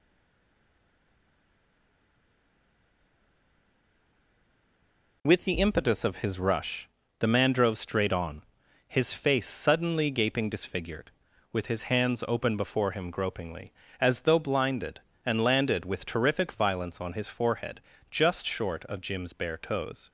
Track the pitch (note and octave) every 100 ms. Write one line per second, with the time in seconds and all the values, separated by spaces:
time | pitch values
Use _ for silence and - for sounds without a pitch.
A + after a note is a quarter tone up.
0 | _ _ _ _ _ _ _ _ _ _
1 | _ _ _ _ _ _ _ _ _ _
2 | _ _ _ _ _ _ _ _ _ _
3 | _ _ _ _ _ _ _ _ _ _
4 | D2 D2 _ _ _ _ _ _ _ _
5 | _ _ C#3 F3+ - F3+ G3+ F#3 B2 G#2
6 | A2 - G#2 F#2 F#2 E2+ - - - _
7 | _ _ A2 A#2+ C3 B2+ A#2+ A2 - A2
8 | G#2 F#2 E2+ D2+ - _ _ _ _ C3
9 | A#2+ - D3 C3 - - - D#3+ E3+ E3
10 | D3+ B2+ A2 A#2 G#2+ F#2+ - F2+ D#2+ D#2
11 | - _ _ _ _ A#2 - A2+ - B2
12 | B2 A#2+ - A#2 A#2+ G#2 G2 - G2+ G2
13 | F2+ F2 F#2+ - E2+ E2 F#2+ _ - -
14 | B2+ B2 - E3 C#3+ C3+ C3 B2+ D#2+ -
15 | _ _ - A2 A2+ C3+ C#3 F#2 F2+ F#2+
16 | - A#2 B2+ D3+ F#3 - G2+ F#2 F2+ -
17 | F2+ F2 G#2 - A#2 A2 - G#2+ _ -
18 | _ - D#3+ - - - G#2 D#2+ - F#2+
19 | - F#2+ F2 - E2+ E2 - G2+ D#2 -
20 | -